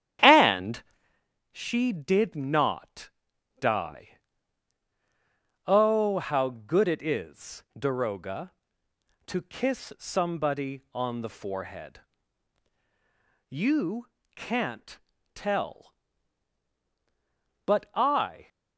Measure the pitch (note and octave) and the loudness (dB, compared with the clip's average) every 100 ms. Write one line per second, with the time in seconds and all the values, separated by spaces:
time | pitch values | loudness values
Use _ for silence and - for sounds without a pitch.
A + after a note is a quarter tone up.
0 | _ - B3 D4+ C3+ F#2 F#2+ A#2+ _ _ | _ 6 10 10 8 4 -4 -8 _ _
1 | _ _ _ _ _ - - A#3+ B3 F3+ | _ _ _ _ _ -16 -6 -2 -2 -4
2 | C3+ F#3+ G#3 D#3 C3+ D3+ B2+ E2+ - - | 0 2 2 -4 0 2 2 -2 -10 -20
3 | - _ _ _ _ _ B2 G#2+ D#2+ C2+ | -20 _ _ _ _ _ 0 0 -4 -12
4 | - _ _ _ _ _ _ _ _ _ | -20 _ _ _ _ _ _ _ _ _
5 | _ _ _ _ _ _ - G3+ G#3+ A3 | _ _ _ _ _ _ 2 4 4 2
6 | G#3 F#3+ - C#3+ C3 A#2 G#2+ F3 G3 D#3 | 0 -2 -2 0 0 -6 0 2 2 0
7 | D3+ A#2+ E2 D2 - - _ A2 C#3 B2+ | -2 -4 -6 -16 -20 -20 _ -6 -4 -2
8 | A#2 G2+ F#2 G2 F#3 _ _ _ _ _ | -4 -4 -8 -10 -12 _ _ _ _ _
9 | _ _ - F#3 - - C4 B3+ - - | _ _ -8 -8 -8 -2 -2 -2 -10 -16
10 | - G3 F3 E3 D3 C#3 C#3 C3+ _ B2 | -6 -2 -2 -2 -2 -2 -6 -10 _ -6
11 | B2+ A#2+ A2+ - G#2 F#2+ F2+ F#2 D2 - | -4 -4 -8 -8 -8 -8 -8 -14 -16 -20
12 | _ _ _ _ _ _ _ _ _ _ | _ _ _ _ _ _ _ _ _ _
13 | _ _ _ _ _ C3+ A#3 D4+ E3+ A3+ | _ _ _ _ _ -4 0 0 -2 -6
14 | - _ _ - - A#3+ E3 A2 - - | -10 _ _ -18 -4 -2 -2 -8 -18 -20
15 | _ _ _ - G#3 G3+ E2 - - _ | _ _ _ -8 -2 -2 -4 -10 -20 _
16 | _ _ _ _ _ _ _ _ _ _ | _ _ _ _ _ _ _ _ _ _
17 | _ _ _ _ _ _ - G3+ - - | _ _ _ _ _ _ 0 0 0 -2
18 | C4 C#4+ F#2 E2 - _ _ | 0 0 -2 -8 -20 _ _